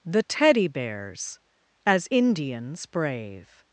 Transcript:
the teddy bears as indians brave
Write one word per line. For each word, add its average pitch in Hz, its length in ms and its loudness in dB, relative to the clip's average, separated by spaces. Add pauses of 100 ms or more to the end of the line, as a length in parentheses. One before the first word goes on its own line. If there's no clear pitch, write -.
the 170 200 0
teddy 262 440 4
bears 107 680 -8 (480)
as 190 240 4
indians 151 760 0
brave 113 880 -8